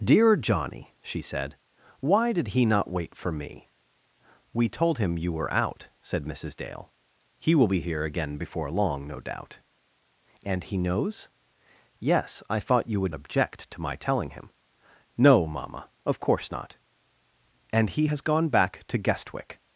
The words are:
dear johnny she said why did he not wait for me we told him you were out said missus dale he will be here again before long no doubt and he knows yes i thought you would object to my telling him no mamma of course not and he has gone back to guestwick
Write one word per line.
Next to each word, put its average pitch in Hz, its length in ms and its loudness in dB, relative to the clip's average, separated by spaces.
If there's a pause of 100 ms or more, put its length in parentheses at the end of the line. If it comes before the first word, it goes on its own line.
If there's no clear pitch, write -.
dear 208 320 6
johnny 82 680 -2
she - 180 -8
said 69 360 -6 (420)
why 220 340 2
did 151 160 -2
he 120 160 4
not 107 240 2
wait 87 240 -4
for - 180 -4
me 73 380 -10 (800)
we 117 160 2
told 165 300 0
him 85 220 0
you 85 120 -2
were 78 220 -4
out 107 360 -2 (120)
said 80 240 -4
missus 78 300 -8
dale 50 360 -12 (460)
he - 160 2
will 135 140 6
be 92 140 2
here 78 220 -2
again 76 340 -4
before 76 340 -6
long 76 360 -2
no 67 120 -10
doubt - 400 -12 (840)
and 92 200 -2
he 101 140 -4
knows 92 520 -2 (720)
yes 156 500 -2
i 107 100 0
thought 123 300 0
you 104 100 0
would 92 140 0
object - 580 -4
to 85 100 -10
my 71 160 -6
telling 113 320 -2
him - 220 -18 (680)
no 117 280 8
mamma 69 440 -8 (160)
of 139 120 0
course - 320 0
not - 280 -10 (960)
and 110 160 4
he 151 180 0
has 151 160 -2
gone 156 280 2
back 98 360 2
to - 120 -4
guestwick - 640 -4 (160)